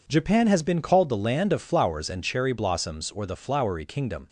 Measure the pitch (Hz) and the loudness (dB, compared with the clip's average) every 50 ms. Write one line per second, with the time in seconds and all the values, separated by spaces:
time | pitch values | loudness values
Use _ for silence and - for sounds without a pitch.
0 | _ - 131 160 - - 202 226 233 220 202 175 151 180 175 165 - - 175 190 | _ 0 0 0 2 4 2 4 4 4 4 2 2 0 0 0 2 4 4 4
1 | 185 139 120 101 101 113 123 151 190 202 160 120 - - 170 165 123 92 78 76 | 6 4 0 0 0 0 0 0 2 0 0 -2 0 0 2 2 2 2 0 -4
2 | 78 - 90 92 87 - - 127 127 131 127 110 110 95 87 85 - 90 78 80 | -6 -6 -8 -6 -6 -4 -2 -2 -2 -2 -2 0 0 0 0 -2 -4 -6 -8 -8
3 | 82 - - 101 104 90 90 - - - 135 147 127 104 90 80 76 - - 143 | -10 -10 -8 -8 -8 -8 -8 -10 -6 -4 -2 -2 0 -2 -2 -4 -8 -8 -6 -6
4 | 139 113 87 69 65 _ | -4 -4 -6 -8 -10 _